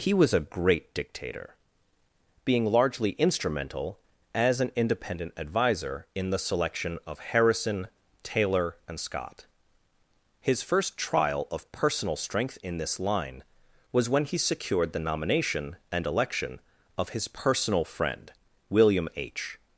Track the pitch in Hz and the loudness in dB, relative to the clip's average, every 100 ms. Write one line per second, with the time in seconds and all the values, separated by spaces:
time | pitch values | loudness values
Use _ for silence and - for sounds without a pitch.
0 | 185 196 143 90 73 - 90 82 - - | 4 6 6 4 0 2 4 4 0 -8
1 | - - 64 - 50 _ _ _ _ _ | -8 -10 -10 -10 -14 _ _ _ _ _
2 | _ _ _ _ - 120 110 113 131 - | _ _ _ _ 2 2 6 4 4 2
3 | 107 - 175 - 87 76 71 67 71 - | -2 2 2 2 -2 -2 -4 -4 -6 -8
4 | _ _ _ 110 123 127 123 - 117 113 | _ _ _ 0 2 2 0 0 0 0
5 | - 85 85 - 76 101 123 92 67 69 | -4 -6 -6 -8 -4 0 2 0 -4 -8
6 | - 95 95 95 - 90 82 - 90 82 | -8 -6 -2 -2 -2 -2 -2 -2 -6 -6
7 | - 73 - 117 113 110 113 101 92 _ | -10 -12 -2 2 4 2 -2 -4 -6 _
8 | _ _ - 113 101 92 85 - - 82 | _ _ -4 0 2 2 0 -6 -14 -12
9 | - 71 62 - - _ _ _ _ _ | -8 -8 -10 -16 -20 _ _ _ _ _
10 | _ _ _ _ - 127 - 185 185 - | _ _ _ _ -2 -2 0 0 0 -8
11 | - 160 151 143 - - - - 147 - | -2 0 0 -2 -4 -6 -8 -2 -2 0
12 | 98 - - 101 131 - 92 85 76 - | -4 -4 -2 -2 -4 -6 -6 -4 -4 -4
13 | 95 104 69 64 - _ _ _ _ 123 | 0 0 -2 -10 -20 _ _ _ _ 0
14 | 120 139 143 170 - 160 - 92 82 85 | 2 0 0 -2 -2 -2 0 0 2 0
15 | 80 78 78 156 151 78 71 - _ 87 | -2 -2 0 0 0 -4 -6 -12 _ -4
16 | 82 85 127 - 65 65 _ _ _ - | -2 0 -2 -4 -8 -10 _ _ _ -6
17 | 90 113 - - 139 127 - 95 78 - | -4 -4 -8 -2 0 0 2 0 0 -2
18 | 73 58 - - _ _ _ 104 110 95 | -2 -2 -14 -20 _ _ _ 6 8 6
19 | 80 - 67 - - - _ | 0 -6 -8 -8 -10 -12 _